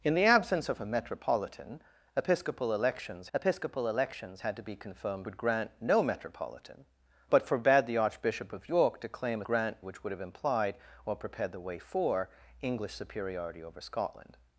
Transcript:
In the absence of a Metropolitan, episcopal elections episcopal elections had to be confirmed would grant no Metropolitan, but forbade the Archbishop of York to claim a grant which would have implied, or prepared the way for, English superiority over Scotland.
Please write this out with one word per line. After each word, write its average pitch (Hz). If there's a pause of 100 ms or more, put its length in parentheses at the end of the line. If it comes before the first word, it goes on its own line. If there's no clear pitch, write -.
In 151
the 185
absence 214
of 123
a 110
Metropolitan, 110 (380)
episcopal 135
elections 104
episcopal 143
elections 110
had 104
to 113
be 104
confirmed 98
would 98
grant 113 (100)
no 180
Metropolitan, - (440)
but 139
forbade 135
the 117
Archbishop 107
of 98
York 156
to 110
claim 117
a 98
grant 113
which 95
would 104
have 95
implied, 104 (280)
or 104
prepared 101
the 95
way 90
for, 110 (320)
English 117
superiority 90
over 80
Scotland. - (220)